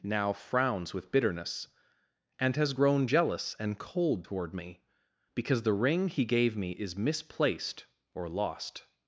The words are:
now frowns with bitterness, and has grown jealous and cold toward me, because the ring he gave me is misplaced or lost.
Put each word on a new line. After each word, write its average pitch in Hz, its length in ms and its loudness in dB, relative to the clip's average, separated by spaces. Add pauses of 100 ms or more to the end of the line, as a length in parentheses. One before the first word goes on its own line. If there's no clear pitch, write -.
now 101 300 0
frowns 117 600 0
with - 180 -6
bitterness, 95 560 0 (720)
and 131 160 0
has 147 180 0
grown 139 360 4
jealous 123 540 0
and 104 200 -2
cold 147 460 -2
toward 90 320 -4
me, 90 300 -10 (520)
because 123 280 0
the 107 100 4
ring 151 340 2
he 131 180 0
gave 117 300 2
me 92 160 -2
is 90 240 -6
misplaced 120 920 -2 (280)
or 87 160 -6
lost. 87 560 -4 (220)